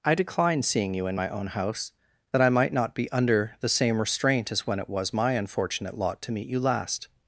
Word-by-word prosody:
I 150 +1 +4
decline 170 -5 +1
seeing 100 -4 +1
you 95 0 -3
in 95 0 -3
my 95 0 -2
own 100 -1 -6
house, 100 +3 -4 0.4
that 130 - +3
I 130 - +8
might 125 +1 +3
not 120 -4 0
be 120 - -3
under 115 -4 +2
the 120 - -1
same 115 -2 +3
restraint 115 +2 +1
as 110 - -1
when 100 - -2
it 95 - -8
was 95 -2 -3
my 115 +4 +1
unfortunate 100 -5 -3
lot - - -3
to - - -7
meet 105 -1 -5
you 130 0 -2
last." 130 0 -1
115 Hz, 230 wpm, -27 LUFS, 100-125 Hz, 0.4 s, I